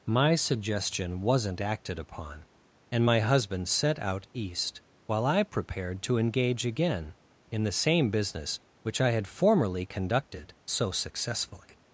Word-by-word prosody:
My 130 +8 +5
suggestion 105 - -1
wasn't 105 -5 +1
acted 100 -4 -4
upon, 80 - -12 0.5
and 120 0 +3
my 120 -1 +6
husband 105 -7 +1
set 150 - +3
out 95 -2 -4
East, 95 -8 -4 0.2
while 110 +2 0
I 195 +9 +4
prepared 95 - -6
to 125 -2 +1
engage 120 +1 +1
again 115 - -1 0.4
in 110 -1 -1
the 105 - 0
same 155 - +4
business 95 -8 -2 0.2
which 110 +3 -2
I 125 -2 +5
had 110 -4 -1
formerly 130 - +3
conducted 95 -2 -3
so - - 0
successfully. - - -4
110 Hz, 140 wpm, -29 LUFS, 95-130 Hz, 0.5 s, my